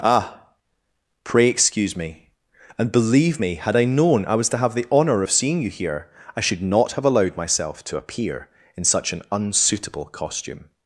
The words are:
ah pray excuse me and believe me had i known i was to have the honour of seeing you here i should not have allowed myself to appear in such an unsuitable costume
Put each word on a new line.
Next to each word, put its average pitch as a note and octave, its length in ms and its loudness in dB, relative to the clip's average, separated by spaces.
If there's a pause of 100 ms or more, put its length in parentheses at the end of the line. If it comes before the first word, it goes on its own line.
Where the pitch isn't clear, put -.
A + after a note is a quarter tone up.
ah A2+ 440 0 (760)
pray A#2+ 240 6
excuse - 480 0
me E2 360 -10 (480)
and G2+ 120 0
believe C3 480 4
me F2+ 180 -2
had G#2 200 -2
i A#2+ 80 4
known C3 440 2
i A2 100 0
was A2+ 140 0
to A#2+ 60 -2
have A#2+ 160 0
the A#2+ 200 -2
honour C#3 300 4
of F#2+ 100 -2
seeing D#3 320 0
you G2 80 -4
here D#2 360 -6 (280)
i A2+ 60 -4
should F#2 200 -4
not G2 300 2
have C3+ 140 -8
allowed G#2+ 300 2
myself D#2+ 500 -4
to D#2+ 120 -8
appear D2 500 -8 (300)
in F2 80 -6
such - 260 -2
an E2+ 200 -10
unsuitable G#2 760 -2
costume - 640 -12 (160)